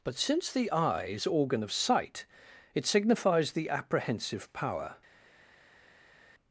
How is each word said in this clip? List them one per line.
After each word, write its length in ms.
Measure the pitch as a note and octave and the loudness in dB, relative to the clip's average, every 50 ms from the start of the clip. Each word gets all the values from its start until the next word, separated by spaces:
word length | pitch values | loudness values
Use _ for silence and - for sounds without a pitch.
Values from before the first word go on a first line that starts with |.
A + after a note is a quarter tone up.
| _ | _
But 120 | B2+ B2+ | -8 -4
since 360 | - - - D4 F4 F4+ - | -4 0 0 0 0 0 -2
the 200 | - C4+ A#3+ - | -2 -2 -2 0
eye 340 | - E3 E3 C#3 F2+ E2+ F2+ | 2 2 2 2 0 0 -2
is 220 | F2+ G2+ G2+ - | -4 -6 -4 -2
organ 340 | - - D#3 C#3+ C3 B2+ A2 G#2+ | 0 2 2 2 2 2 0 0
of 80 | G2+ | -2
sight, 540 | - - - - B3 C#3+ - - - - - _ - - - - - - - _ _ | -4 -2 2 2 2 2 2 -2 -12 -16 -16 _ -20 -20 -20 -20 -20 -20 -20 _ _
it 120 | D#3 - | -4 -2
signifies 640 | - - G#3 G3+ A3+ A#3 - - G3 E3+ E3 D#3 - | 2 2 4 4 4 2 4 4 2 4 4 2 2
the 160 | - E3 D#3+ | -2 -4 -4
apprehensive 840 | - D3+ C3 - _ - D3 - - A#2 G2+ - - A#2 G2+ - - - | -2 -4 -6 -2 _ -2 -2 0 -2 -4 -4 -4 -6 -6 -8 -8 -10 -8
power. 420 | - D3+ B2+ F#2+ D2+ C#2+ - - - _ - _ - - - - - - - - _ - - - - - - - - - - - - - - - _ _ _ | -6 -4 -4 -4 -4 -6 -8 -12 -16 _ -20 _ -20 -20 -20 -20 -20 -20 -20 -20 _ -20 -20 -20 -20 -20 -20 -20 -20 -20 -20 -20 -20 -20 -20 -20 _ _ _